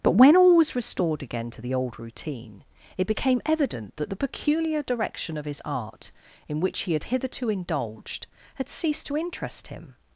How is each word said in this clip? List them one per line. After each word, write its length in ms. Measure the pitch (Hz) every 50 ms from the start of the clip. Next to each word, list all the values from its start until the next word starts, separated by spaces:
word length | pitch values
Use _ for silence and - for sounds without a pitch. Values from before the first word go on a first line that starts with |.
| -
But 80 | 143
when 240 | 147 202 247 285 330
all 200 | 370 359 359 349
was 200 | 339 311 - -
restored 460 | 247 233 - - - 180 165 156 147
again 300 | 135 113 - 117 117 120
to 100 | - -
the 120 | 117 123 127
old 260 | 131 131 123 120 -
routine, 640 | 117 117 - - - 156 139 117 - 110 104 98 - _ _ _ - - -
it 100 | - 185
became 340 | - 214 - - 262 254 247 -
evident 500 | - 320 311 294 - - - 214 - _
that 120 | - - -
the 60 | 196
peculiar 640 | - 277 262 - - - 294 302 330 320 320 311 302
direction 560 | 277 - 247 233 214 - - - - - 156
of 80 | 156 147
his 160 | 151 147 - -
art 480 | 156 143 127 110 107 - - - - - - _ - - - _
in 120 | - 147 156
which 220 | 170 - - -
he 120 | - 190 160
had 120 | 151 -
hitherto 440 | - 247 254 254 247 - - 254 226
indulged 760 | 208 190 175 - 170 143 120 110 110 110 - - - - - _ _ _ - - _
had 140 | - 262 -
ceased 380 | - - - 311 294 - -
to 100 | - 285
interest 500 | 302 330 349 - - - - - - -
him. 280 | - 120 113 110 131 123 _ _ _ _